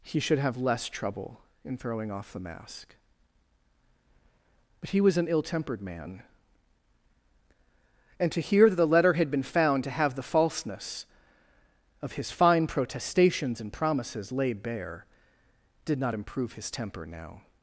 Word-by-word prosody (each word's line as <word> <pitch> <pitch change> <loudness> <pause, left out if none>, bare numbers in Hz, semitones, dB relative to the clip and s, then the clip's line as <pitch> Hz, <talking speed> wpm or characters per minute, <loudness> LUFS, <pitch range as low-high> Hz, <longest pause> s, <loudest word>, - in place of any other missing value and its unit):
He 155 - -3
should 155 0 +2
have 135 -3 -1
less 125 -2 -1
trouble - - -8 0.2
in 130 - -8
throwing 115 -4 -6
off 100 +1 -10
the - - -10
mask. 85 -4 -14 1.8
But - - -11
he 195 0 +3
was 195 -3 +5
an 170 -1 +1
ill 160 -2 +1
tempered 155 - -5
man; 90 -1 -12 2.0
and 175 -3 +1
to 170 - -2
hear 205 +6 +7
that 195 -5 0
the 170 -1 +5
letter 170 +3 +6
had 165 -2 +1
been 135 -1 -1
found 140 -2 +2
to 140 - -6
have 140 0 0
the 135 - -7
falseness 160 +3 -1 1.0
of - - -8
his - - -6
fine 170 -2 +5
protestations 135 -1 +1
and 105 -2 -9
promises 130 -9 -3
laid 130 -6 -2
bare, 90 -9 -8 0.8
did 150 -4 -1
not 125 -4 -2
improve 110 +3 -6
his 110 - -8
temper 100 -9 -8
now. 80 -1 -15
130 Hz, 150 wpm, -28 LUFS, 110-160 Hz, 2.0 s, hear